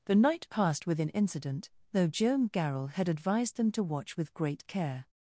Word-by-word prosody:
The 200 Hz, -, +3 dB
night 290 Hz, +11 st, +5 dB
passed 170 Hz, -9 st, +1 dB
within 160 Hz, -2 st, +1 dB
incident, 155 Hz, -5 st, -2 dB, 0.2 s
though 185 Hz, -3 st, +4 dB
Joam 235 Hz, -, +3 dB
Garral 145 Hz, -9 st, -2 dB
had 185 Hz, +6 st, -2 dB
advised 190 Hz, +9 st, 0 dB
them 225 Hz, -2 st, +3 dB
to 220 Hz, -1 st, 0 dB
watch 150 Hz, -2 st, -5 dB
with 165 Hz, -3 st, -4 dB
great 150 Hz, -3 st, -3 dB
care. 150 Hz, -8 st, -4 dB
175 Hz, 185 wpm, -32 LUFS, 150-210 Hz, 0.2 s, night